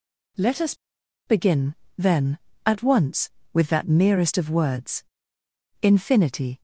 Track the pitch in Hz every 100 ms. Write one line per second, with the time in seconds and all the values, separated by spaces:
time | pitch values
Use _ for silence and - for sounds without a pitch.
0 | _ _ _ - 202 269 330 - _ _
1 | _ _ _ 202 196 147 135 - - -
2 | 185 160 139 147 _ _ - 214 247 254
3 | 143 - - - - 165 156 156 - 156
4 | 196 196 170 - 156 165 151 127 - -
5 | _ _ _ _ _ _ _ _ 202 202
6 | - 247 156 - 127 127